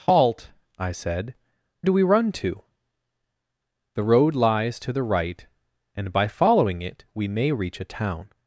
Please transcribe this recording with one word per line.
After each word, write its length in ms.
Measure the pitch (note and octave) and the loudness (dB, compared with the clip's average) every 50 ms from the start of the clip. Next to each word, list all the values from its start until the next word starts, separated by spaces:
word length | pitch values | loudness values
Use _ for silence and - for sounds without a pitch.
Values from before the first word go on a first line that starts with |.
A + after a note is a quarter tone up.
| _ | _
"Halt," 460 | - F#3 E3+ C3+ A#2+ A2+ - - - _ _ _ _ _ - | 4 4 6 4 4 0 -4 -14 -20 _ _ _ _ _ -6
I 140 | F#2 F#2 F2 | -6 -6 -6
said, 420 | - - E2+ E2+ F2+ G#2 B2 - _ _ _ _ _ _ _ _ _ | -6 -6 -4 -4 -4 -6 -8 -14 _ _ _ _ _ _ _ _ _
"do 120 | - F#3+ | -2 2
we 100 | F#3 F#3+ | 2 4
run 300 | F#3+ F3+ G3+ A3+ A#3 A3 | 4 4 4 2 2 -2
to? 300 | - - - F#2 - - _ _ _ _ _ _ _ _ _ _ _ _ _ _ _ _ _ _ _ _ _ _ _ _ _ _ _ | -4 -4 -6 -6 -6 -6 _ _ _ _ _ _ _ _ _ _ _ _ _ _ _ _ _ _ _ _ _ _ _ _ _ _ _
The 80 | A2+ | -4
road 320 | G#2 A2 A#2 B2 D3 D#3+ D#3 | 2 4 4 4 4 4 2
lies 440 | C3 A#2 A2+ A2 G#2+ A2 A#2 A#2 - | 2 2 2 2 0 -2 -4 -6 -6
to 120 | - - | -8 -6
the 100 | B2 C3+ | -6 -4
right, 440 | B2+ A2 G2+ F2 E2+ E2+ E2+ - - _ _ _ _ _ _ _ _ _ _ | -2 0 0 0 0 -2 -8 -12 -18 _ _ _ _ _ _ _ _ _ _
and 180 | G2+ G2+ F#2+ | -10 -8 -2
by 160 | F2+ G2 G2+ A2 | 0 0 0 0
following 540 | - - E3+ G#3+ A#3+ G#3 C3 G2 F2+ F2 | 0 0 2 4 4 4 2 0 -2 -6
it 220 | F2 F2+ - - - _ _ | -8 -10 -12 -14 -20 _ _
we 140 | A2 G#2 G2+ | -6 -6 -4
may 240 | G2+ G#2+ B2 D3+ | -2 -2 -2 -2
reach 280 | D3+ A2 F#2+ F2 - - | -2 -2 -4 -6 -6 -10
a 40 | F#2 | -12
town." 480 | - - - A2 G2+ F#2 E2 F#2+ _ _ _ _ | -12 -8 -6 -6 -4 -4 -8 -12 _ _ _ _